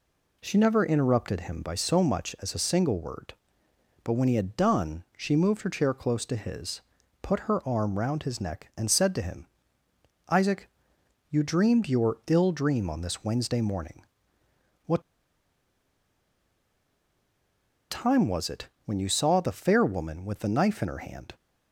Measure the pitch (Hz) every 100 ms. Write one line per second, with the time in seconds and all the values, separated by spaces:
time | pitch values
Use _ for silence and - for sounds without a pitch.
0 | _ _ _ _ - 196 220 220 196 156
1 | 127 123 - 92 87 82 80 90 - 175
2 | 175 90 - - - - - 180 170 92
3 | 73 - - - _ _ _ _ _ _
4 | - 117 131 120 95 - 202 143 80 80
5 | - - - 147 190 214 190 - 139 131
6 | 127 117 - 110 92 60 - - _ _
7 | _ _ - 196 - 208 131 117 107 98
8 | 120 151 147 120 90 78 - - 113 -
9 | 190 185 90 67 78 _ _ _ _ _
10 | _ _ - 180 196 190 - _ _ _
11 | _ _ _ 147 147 165 220 240 185 127
12 | 113 - - 165 185 151 143 131 92 78
13 | 85 - 107 117 113 120 110 95 78 -
14 | _ _ _ _ _ _ _ _ - 165
15 | _ _ _ _ _ _ _ _ _ _
16 | _ _ _ _ _ _ _ _ _ _
17 | _ _ _ _ _ _ _ _ _ -
18 | 240 269 143 87 - - - _ - 101
19 | 95 - 151 185 165 - - 220 180 95
20 | 80 78 98 104 104 113 208 202 90 69
21 | - 67 - - _ _ _